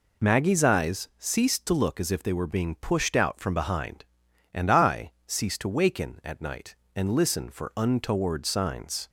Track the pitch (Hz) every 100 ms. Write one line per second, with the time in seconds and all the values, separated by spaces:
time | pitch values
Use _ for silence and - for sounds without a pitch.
0 | _ _ 104 117 160 185 143 98 80 95
1 | - _ - - 254 - - 165 92 -
2 | 87 95 - 90 87 95 85 82 - 170
3 | - 127 87 - 98 85 78 85 65 -
4 | - _ _ _ _ - 90 143 139 60
5 | - _ - - 101 - 98 113 185 -
6 | 69 - - - 76 65 - - _ -
7 | 95 127 170 - 62 - 76 - 113 123
8 | - 101 95 78 - 104 92 62 - -
9 | -